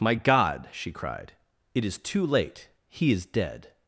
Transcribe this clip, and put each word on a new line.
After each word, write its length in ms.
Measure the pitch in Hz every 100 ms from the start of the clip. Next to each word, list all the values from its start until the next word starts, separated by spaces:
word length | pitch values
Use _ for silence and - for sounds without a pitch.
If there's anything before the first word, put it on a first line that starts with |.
"My 120 | 110
God!" 560 | 117 - 131 90 65 64
she 220 | - 87
cried, 400 | 80 71 50 - _ _ _ _
"it 80 | 127
is 140 | 107 -
too 280 | - 202
late; 440 | 170 135 76 - - _ _
he 240 | - 156
is 140 | 98
dead." 480 | 87 117 82 58 - _